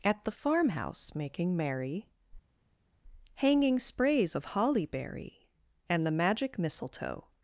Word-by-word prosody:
At 210 +1 +1
the 220 - -1
farmhouse 290 - 0
making 170 +4 -2
merry. 140 - -4 1.3
Hanging 275 -2 +4
sprays 250 - +3
of - - -3
holly 220 - +1
berry 135 -2 -10 0.4
And 170 -2 +2
the - - +1
magic 200 +12 +1
mistletoe. 105 - -5
195 Hz, 115 wpm, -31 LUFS, 155-255 Hz, 1.3 s, Hanging